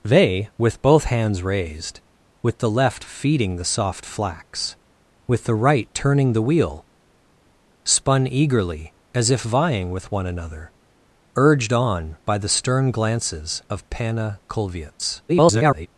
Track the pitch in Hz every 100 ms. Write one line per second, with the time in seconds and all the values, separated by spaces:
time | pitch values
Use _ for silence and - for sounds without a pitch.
0 | 104 156 151 92 104 - 117 - 135 156
1 | - 117 110 95 92 98 85 78 - -
2 | _ _ _ _ 120 - 117 110 131 -
3 | - - 139 151 101 87 87 - 98 -
4 | - - 101 82 - - - - _ _
5 | _ _ - 120 - 110 131 139 - -
6 | 139 143 135 110 113 165 95 69 _ _
7 | _ _ _ _ _ _ _ _ - -
8 | - 135 131 127 151 123 87 78 82 _
9 | _ 123 113 131 113 123 170 113 90 92
10 | - 101 90 87 82 78 80 _ _ _
11 | _ _ _ - 143 147 110 120 123 90
12 | 80 78 - 104 101 - - 131 135 110
13 | 110 113 - 80 80 - _ 104 _ -
14 | 113 113 110 98 - 113 101 87 78 _
15 | - - - 170 165 110 151 - -